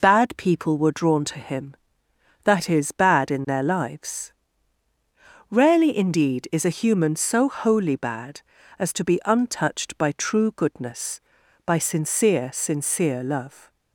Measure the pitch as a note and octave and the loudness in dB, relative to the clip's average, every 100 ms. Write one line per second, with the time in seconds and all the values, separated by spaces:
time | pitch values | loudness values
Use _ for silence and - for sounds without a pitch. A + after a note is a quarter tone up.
0 | G3 G#3 A#3+ - F#3 E3 D#3+ D3+ D#3 D3 | 6 4 2 -2 0 0 0 0 0 0
1 | E3 D3+ D3 C#3 - C3+ C#3 - _ _ | 0 0 -2 -10 -10 -10 -10 -20 _ _
2 | _ _ _ _ - G3 - D#3+ C#3+ - | _ _ _ _ 2 2 2 0 0 0
3 | F#3+ D#3+ C3+ C#3 C#3 C3+ C#3 F#3 B2+ D3+ | 4 4 2 -4 -2 -2 0 -2 -4 -8
4 | - - - _ _ _ _ _ _ _ | -12 -12 -14 _ _ _ _ _ _ _
5 | _ _ - - _ A3 D4+ E4+ D#4+ G#3 | _ _ -20 -20 _ 4 6 6 4 2
6 | F#3+ E3 C#3+ B2+ - D#3+ F3+ - A3+ G3+ | 0 2 2 0 -2 -2 0 0 2 2
7 | D#3 D#3 - A#3 C4+ - A3+ A3 F3 C3+ | 2 0 0 2 0 0 2 2 2 -2
8 | B2 A2+ B2+ - _ _ - - F3+ - | -4 -8 -12 -18 _ _ -20 -8 -6 -4
9 | F#3 F3 - A3+ B3 - D3+ - - - | 0 0 2 0 0 -2 -4 -4 -10 -4
10 | D3+ - - G#3+ A3 - D#3 - B2 - | -4 -2 -2 0 0 0 -4 -2 -12 -8
11 | - - _ _ _ _ - E3 - E3 | -10 -12 _ _ _ _ -2 0 0 -2
12 | D#3 - A3 D#3+ B2+ - - D3 - - | -2 2 2 2 -2 -6 -4 -2 -2 0
13 | E3 B2 B2+ C#3+ B2+ - - _ _ | 0 -2 -4 -4 -6 -18 -20 _ _